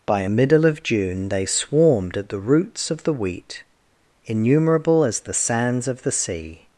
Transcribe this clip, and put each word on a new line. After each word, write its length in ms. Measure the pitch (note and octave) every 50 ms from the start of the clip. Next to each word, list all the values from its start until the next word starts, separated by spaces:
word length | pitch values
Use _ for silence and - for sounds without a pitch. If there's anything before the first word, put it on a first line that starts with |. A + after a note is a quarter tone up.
| _
By 160 | - G#2+ G2+
a 80 | F#2+
middle 380 | F#2+ G#2 A2+ C3 C#3 D#3 D#3 D#3+
of 180 | D#3+ D3+ - -
June 460 | - A2+ G#2+ F#2+ F#2 F#2 F#2 F#2+ G2
they 160 | G2+ G2 F#2+
swarmed 720 | - - - - - C#3+ D3+ E3 D#3+ C3 G2+ F#2 F2+ F2
at 120 | G2+ G2 -
the 100 | G#2+ G2
roots 520 | F#2+ A2+ C#3+ D#3+ F#3+ A3+ _ - - -
of 120 | E3 D#3 -
the 100 | E3+ D#3
wheat 500 | B2+ G#2 F#2 F2 - _ - - - - _ _ _ _ _ _ _ _ _ _ _ _
innumerable 800 | - A2+ A2 A2 A#2+ C#3 D#3 D#3+ D#3+ D#3+ D#3+ D3+ E3 E3 D#3+ D3+
as 180 | A#2 G#2 -
the 120 | _ G#2 F#2+
sands 540 | - - - A#2+ A#2 A#2+ B2 B2 B2+ A#2+
of 160 | C3+ B2 B2+ -
the 80 | B2+
sea. 560 | - - - - F#2 E2 D#2+ D#2+ D#2+ - _ _ _